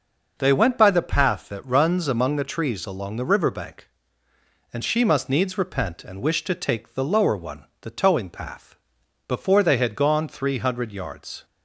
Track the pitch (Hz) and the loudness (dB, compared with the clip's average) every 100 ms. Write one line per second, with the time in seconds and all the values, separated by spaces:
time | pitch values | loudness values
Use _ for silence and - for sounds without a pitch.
0 | _ _ _ _ 135 139 247 247 208 175 | _ _ _ _ 2 4 2 6 6 6
1 | - - 131 104 - 101 131 127 165 180 | 0 2 2 0 -6 -12 0 2 4 2
2 | 151 117 127 147 143 - 151 101 - 95 | 0 0 0 0 -4 -2 -2 -2 -6 -6
3 | 98 110 127 196 156 101 - - _ _ | -6 -4 0 2 0 -2 -10 -14 _ _
4 | _ _ _ _ _ _ _ 117 - 226 | _ _ _ _ _ _ _ -8 -4 0
5 | 233 139 - 139 190 196 185 - 95 80 | 2 2 2 0 0 -2 -4 -2 -4 -6
6 | - 95 131 156 - 165 - 117 _ - | -12 -4 -2 -2 -4 -4 -2 -4 _ -6
7 | 139 208 175 101 82 71 - _ 113 - | -2 2 2 0 -6 -12 -18 _ -14 0
8 | 190 156 92 - 78 - _ _ _ _ | 2 2 -2 -10 -10 -12 _ _ _ _
9 | _ _ - 123 - 196 170 127 120 104 | _ _ -6 -4 2 2 4 2 0 0
10 | 147 151 160 - 139 131 123 120 117 101 | 2 2 -2 -4 -4 0 -2 -2 -6 -6
11 | 82 71 - - _ _ | -8 -10 -14 -18 _ _